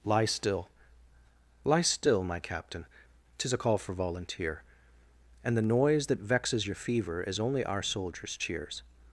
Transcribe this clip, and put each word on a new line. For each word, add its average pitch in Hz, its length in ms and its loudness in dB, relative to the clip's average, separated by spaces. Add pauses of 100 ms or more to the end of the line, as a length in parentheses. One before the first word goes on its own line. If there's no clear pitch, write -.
"Lie 107 220 4
still, 98 460 -2 (920)
lie 156 180 4
still, 120 420 4
my 87 160 -2
Captain, 85 460 -8 (520)
'Tis 127 160 -2
a 123 40 2
call 113 220 4
for - 160 -6
volunteer; 87 680 -4 (800)
And 120 140 2
the 113 40 4
noise 139 460 4
that 127 120 0
vexes 110 480 0
your 95 80 -4
fever 92 480 -2
Is 95 160 -4
only 127 260 0
our 98 180 -2
soldiers' - 540 -6
cheers." - 460 -6 (300)